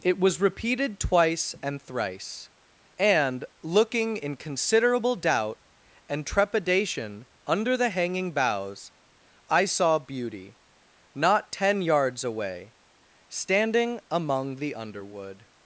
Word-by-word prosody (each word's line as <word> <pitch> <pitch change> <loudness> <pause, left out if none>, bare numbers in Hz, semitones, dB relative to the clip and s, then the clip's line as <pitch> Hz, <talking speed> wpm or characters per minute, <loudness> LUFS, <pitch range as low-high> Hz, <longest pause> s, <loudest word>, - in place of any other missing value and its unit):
It 180 +1 +2
was 185 -1 +3
repeated 230 +3 0
twice 165 -2 +2
and 140 0 -5
thrice, 120 -8 -7 0.5
and, 150 -10 +3 0.2
looking 220 +5 +1
in 145 -6 -6
considerable 230 - +2
doubt 110 - 0 0.5
and 145 +1 -4
trepidation 185 - 0 0.2
under 250 +5 +1
the 245 -1 +2
hanging 180 -2 -2
boughs, 100 -7 -2 0.6
I 185 - +4
saw 170 -4 +3
Beauty, 115 -9 -10 0.6
not 180 +9 +2
ten 200 0 +1
yards 140 -7 +1
away, 110 -7 -6 0.5
standing 225 +4 +1
among 135 -5 -2
the 145 +2 -5
underwood. 100 -3 -13
165 Hz, 105 wpm, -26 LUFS, 125-205 Hz, 0.6 s, I